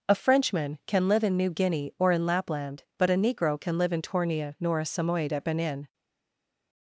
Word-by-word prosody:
A 200 - +8
Frenchman 195 - +2
can 190 -3 +2
live 215 +3 +3
in 190 -3 +2
New 185 0 +1
Guinea 165 -5 -1
or 185 -1 +4
in 170 -1 +1
Lapland, 150 -5 -3
but 185 -2 +3
a - - +4
negro 180 -7 +1
can 170 +2 -3
live 180 0 +1
in 165 - -1
Tornea 160 -4 -2
nor 170 -2 0
a 155 - -3
Samoyed 170 -2 -2
at 145 -1 -3
Benin. 160 -3 -3
170 Hz, 195 wpm, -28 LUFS, 155-185 Hz, -, A